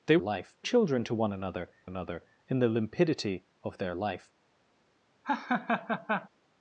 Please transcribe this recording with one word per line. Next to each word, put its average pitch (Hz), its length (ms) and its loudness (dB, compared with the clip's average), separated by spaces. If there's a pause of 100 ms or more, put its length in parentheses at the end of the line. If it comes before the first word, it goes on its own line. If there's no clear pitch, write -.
They 156 140 8
life 101 420 -4
children 151 420 4
to 120 100 -2
one 107 180 2
another 92 380 -6 (140)
another 90 400 -8 (240)
in 131 120 0
the 123 100 6
limpidity 110 800 0 (160)
of 104 160 -8
their 90 160 -4
life. 92 360 -6 (2250)